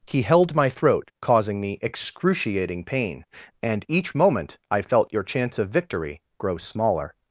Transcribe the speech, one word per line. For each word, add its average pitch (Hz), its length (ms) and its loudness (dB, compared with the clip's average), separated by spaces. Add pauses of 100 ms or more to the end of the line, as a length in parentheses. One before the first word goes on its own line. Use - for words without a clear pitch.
He 135 160 0
held 170 320 4
my 143 120 2
throat, 127 440 2 (100)
causing 107 400 2
me 98 200 -4
excruciating 98 1040 -2
pain, 95 380 -4 (380)
and 110 260 -2
each 175 280 -2
moment 143 420 2 (140)
I 104 100 0
felt 110 320 2
your 101 120 -2
chance 123 360 -4
of 104 100 -2
victory 92 520 -4 (160)
grow 92 200 -2
smaller. 87 580 -4 (160)